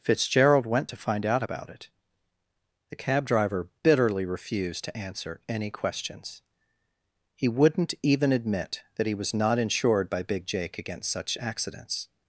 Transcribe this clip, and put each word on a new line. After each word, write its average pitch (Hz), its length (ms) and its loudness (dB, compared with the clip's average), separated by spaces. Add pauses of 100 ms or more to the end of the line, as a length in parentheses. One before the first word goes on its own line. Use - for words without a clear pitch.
Fitzgerald 135 640 4
went 117 240 0
to - 80 -14
find 104 300 -2
out 120 180 2
about - 300 -6
it. - 180 -18 (1000)
The - 40 -12
cab 135 300 -2
driver 101 440 0 (140)
bitterly 120 420 6
refused 90 600 -4
to - 120 -10
answer 92 520 -10
any 107 220 -4
questions. - 720 -6 (920)
He 131 140 0
wouldn't 151 540 2
even 139 280 4
admit 113 520 -2 (140)
that 110 100 0
he 107 80 -2
was 98 180 -6
not 110 260 2
insured 107 500 2
by 92 140 -2
Big 92 220 -4
Jake 87 340 -4
against - 320 -8
such - 280 -6
accidents. - 720 -8 (200)